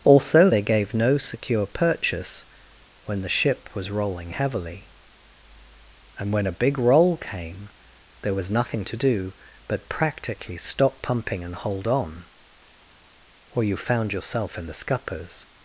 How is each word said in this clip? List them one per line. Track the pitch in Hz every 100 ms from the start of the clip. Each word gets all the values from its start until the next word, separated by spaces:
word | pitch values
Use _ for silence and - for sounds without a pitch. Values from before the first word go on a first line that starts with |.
Also | - 139 - 156 190
they | 107
gave | 104 110 101
no | 110 117 139
secure | - - - 110 101
purchase | - 170 - - 85 - - - - - - - -
when | - 101
the | 92
ship | - 143 127 -
was | 104 92
rolling | 104 104 90 87
heavily, | 87 139 120 85 90 - - - - - - - - - - - - - -
and | 101
when | 104
a | 98
big | 87 127 139
roll | 120 139 180 165
came | - 95 82 92 104 - - - - -
there | 107
was | 98 90
nothing | 110 120 113
to | 95 117
do | 135 107 92 - - - -
but | 104 -
practically | - 156 - - 104 - 87
stop | - - 135 -
pumping | - 123 - 95
and | 87
hold | 87 107 95 104
on, | 135 82 80 85 - - - - - - - - - - - -
or | -
you | 107 92
found | - 120 107
yourself | 95 - 117 98 -
in | 82
the |
scuppers. | - - 131 - 82 82 - - -